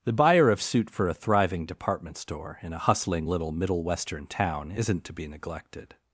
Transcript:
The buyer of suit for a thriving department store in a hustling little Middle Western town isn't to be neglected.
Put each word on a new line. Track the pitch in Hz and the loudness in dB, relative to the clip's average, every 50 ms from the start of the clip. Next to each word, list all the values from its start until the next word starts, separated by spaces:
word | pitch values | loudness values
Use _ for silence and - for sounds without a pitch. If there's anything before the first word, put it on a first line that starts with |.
| _ | _
The | 123 117 | -2 2
buyer | 107 147 160 175 175 151 120 | 4 6 6 8 8 8 6
of | 104 - - | 6 4 0
suit | - - 120 110 - | 0 2 2 2 2
for | - - 101 | -2 0 0
a | 87 82 | 0 0
thriving | - - 110 104 101 98 90 92 85 82 | -2 0 4 4 4 4 4 0 -4 -6
department | 78 87 _ - - 95 80 85 82 - | -6 -8 _ -2 -2 -2 -2 -6 -12 -14
store | - - - 104 - - - - - - | -14 -10 -10 -10 -10 -8 -12 -12 -12 -10
in | - 80 | -10 -8
a | 85 | 0
hustling | - - 107 - - 101 87 82 78 | 2 2 2 2 0 -2 -2 -2 0
little | 80 90 87 80 80 | -2 -2 -2 -2 -4
Middle | 78 82 95 90 92 85 82 | -2 -2 -2 0 -2 -2 -2
Western | 85 87 - - - - 73 73 | -2 -4 -4 -4 -8 -10 -10 -10
town | - - - 101 87 78 76 73 76 | -10 -4 -2 -2 -2 -2 -6 -8 -8
isn't | 95 113 113 107 95 82 _ | -6 -4 -2 -2 -2 -2 _
to | - | -10
be | 82 82 80 73 | -12 -12 -12 -12
neglected. | 73 76 - 85 80 78 - _ - - - _ - _ _ _ | -12 -12 -10 -10 -10 -10 -12 _ -18 -18 -16 _ -20 _ _ _